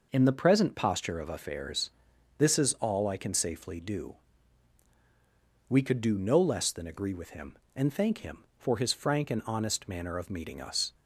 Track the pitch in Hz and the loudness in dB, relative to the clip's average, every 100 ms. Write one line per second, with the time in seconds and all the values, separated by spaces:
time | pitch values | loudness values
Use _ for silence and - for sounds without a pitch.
0 | _ 135 131 135 165 208 190 - 107 90 | _ 6 6 6 6 6 4 2 -2 0
1 | - 82 76 76 - 71 69 76 - _ | -4 -6 -6 -8 -8 -8 -6 -6 -6 _
2 | _ _ _ - 151 160 135 - 113 101 | _ _ _ 2 2 4 2 0 0 2
3 | 104 98 104 92 90 80 - 85 90 98 | 0 -2 -2 -2 -2 -6 -8 -10 -6 -6
4 | 64 - _ _ _ _ _ _ _ _ | -8 -14 _ _ _ _ _ _ _ _
5 | _ _ _ _ _ _ _ 131 135 123 | _ _ _ _ _ _ _ 2 4 0
6 | 113 107 95 156 185 101 - - 82 - | 2 0 4 4 4 0 -2 -4 -10 -4
7 | 98 90 82 76 71 - _ - 143 165 | -4 -4 -10 -12 -14 -16 _ -2 -2 0
8 | 220 - 80 - _ _ - 110 120 - | -2 -2 -8 -14 _ _ -2 0 0 -2
9 | 143 147 143 113 - 110 110 - - 87 | 0 0 0 -4 -2 -4 -2 -4 -6 -8
10 | 87 87 87 90 80 69 64 - - _ | -6 -6 -6 -8 -8 -12 -6 -4 -4 _